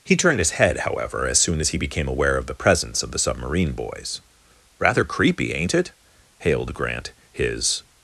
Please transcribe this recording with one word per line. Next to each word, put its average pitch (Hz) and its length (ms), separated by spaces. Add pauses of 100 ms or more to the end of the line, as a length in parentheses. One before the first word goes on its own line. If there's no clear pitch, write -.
He 190 120
turned 165 240
his - 120
head, 98 280
however, - 480
as 62 120
soon 80 220
as 76 100
he 85 80
became 71 300
aware 67 300
of 64 100
the 65 60
presence 64 500
of 57 80
the - 80
submarine 67 540
boys. - 480 (560)
"Rather 113 260
creepy, 92 480
ain't 80 220
it?" 180 180 (460)
hailed 62 360
Grant, 60 380 (220)
his 58 500 (200)